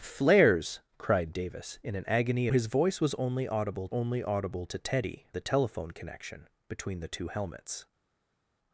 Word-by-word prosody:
"Flares!" 140 - +6 0.2
cried 80 -2 +1
Davis 90 +1 -7
in - - -6
an 95 -2 -6
agony 120 +2 +2
his 125 -4 +3
voice 165 - +2
was 150 -3 +2
only 130 0 -2
audible 100 -3 -3
only 120 +1 -2
audible 95 -4 -3
to - - -6
Teddy - - -3
the 90 - -4
telephone 110 -13 -1
connection - - -13 0.2
between 95 -2 -7
the 85 - -8
two 85 +1 -7
helmets. 95 -1 -7
105 Hz, 150 wpm, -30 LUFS, 90-125 Hz, 0.2 s, Flares